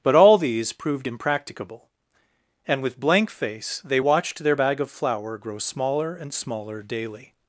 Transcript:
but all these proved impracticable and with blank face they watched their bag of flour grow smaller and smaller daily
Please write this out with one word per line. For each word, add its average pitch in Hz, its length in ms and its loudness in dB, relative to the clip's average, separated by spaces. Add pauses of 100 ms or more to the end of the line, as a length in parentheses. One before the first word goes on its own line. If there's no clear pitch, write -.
but 135 120 4
all 202 220 10
these 117 360 -2
proved 139 340 -4
impracticable 117 840 -6 (760)
and 139 160 0
with 127 180 -6
blank 180 300 2
face - 540 -8
they 135 160 0
watched 147 460 0
their 147 120 2
bag 139 280 0
of 135 100 -4
flour 110 460 -4
grow 104 220 -10
smaller 143 560 -4
and 156 180 -12
smaller 107 500 -8
daily 113 520 -10 (140)